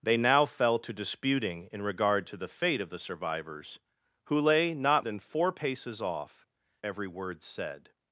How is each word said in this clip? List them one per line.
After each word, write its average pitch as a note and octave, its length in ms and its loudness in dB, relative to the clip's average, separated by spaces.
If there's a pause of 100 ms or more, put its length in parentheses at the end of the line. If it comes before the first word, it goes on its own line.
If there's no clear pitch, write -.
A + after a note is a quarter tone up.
They A#2 140 4
now C3 280 6
fell A#2 340 2
to - 140 -8
disputing G#2 760 -4
in G#2 100 -8
regard G2+ 460 2
to G#2 100 -12
the F2+ 100 -6
fate D#3 340 -2
of F2 80 -4
the E2+ 100 -8
survivors, D#2+ 800 -6 (460)
who D3 140 2
lay D#3 340 4
not C#3+ 320 2
than G#2 200 -4
four F3 320 -2
paces B2 500 -6
off, E2+ 440 -6 (380)
every G2+ 240 -4
word F2+ 340 -8
said. D2+ 480 -10 (220)